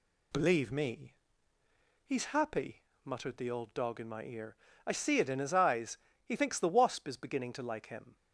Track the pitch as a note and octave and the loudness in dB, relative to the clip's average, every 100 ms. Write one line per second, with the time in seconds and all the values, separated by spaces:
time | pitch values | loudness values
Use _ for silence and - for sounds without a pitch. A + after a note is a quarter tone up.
0 | _ _ _ C#3+ D#3+ F3 A2+ C3+ C#3+ A2+ | _ _ _ 0 4 4 2 -2 -2 -4
1 | B2+ _ _ _ _ _ _ _ _ _ | -14 _ _ _ _ _ _ _ _ _
2 | _ C4 - D4 D4+ D3+ C#3 - _ _ | _ -2 2 2 2 0 -4 -12 _ _
3 | - B2+ C3+ A#2+ B2 A#2+ A2+ - A#2+ A2+ | -8 -6 -6 -6 -4 -4 -6 -4 -4 -4
4 | A2+ A2 C3+ A#2 A2 - - - - G3+ | -10 -10 -8 -10 -10 -14 -20 -12 -6 -4
5 | - C#4+ C#3 C3+ C#3 F#3 F3 A#2+ A2+ - | 2 2 2 0 2 4 4 4 -4 -12
6 | _ _ _ A#3 C#4+ - E3+ G#3 B3 - | _ _ _ -2 0 2 4 6 6 2
7 | D3+ B2 C3+ C#3+ B2 A#2+ A#2+ A2 - A2 | -8 -8 -4 -2 -2 -6 -6 -6 -8 -12
8 | G#2+ _ _ | -12 _ _